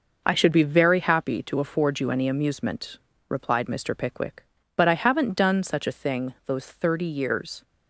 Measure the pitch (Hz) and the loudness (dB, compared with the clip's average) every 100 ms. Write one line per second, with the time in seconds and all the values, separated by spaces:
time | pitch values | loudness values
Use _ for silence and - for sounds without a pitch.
0 | _ _ - 180 170 165 147 160 170 180 | _ _ -2 2 4 4 4 4 4 4
1 | 175 165 - 117 - 139 143 - 147 135 | 2 0 0 -4 -2 -4 -2 0 0 0
2 | 127 127 131 135 147 139 113 80 - - | -2 -2 -2 0 -2 -2 -6 -6 -12 -18
3 | _ _ _ 135 - 120 120 - - 110 | _ _ _ -8 -2 -2 -2 -6 -6 -4
4 | 123 - - - _ _ _ - 170 165 | -6 -4 -8 -8 _ _ _ 2 2 4
5 | 240 277 285 185 190 190 185 147 - - | 2 2 -2 2 2 2 -2 -4 -4 -4
6 | 143 127 127 - - 131 - - 170 165 | -4 -2 -6 -8 -6 -6 -6 -4 -2 -2
7 | 175 143 127 113 - - _ _ | -4 -4 -4 -4 -6 -16 _ _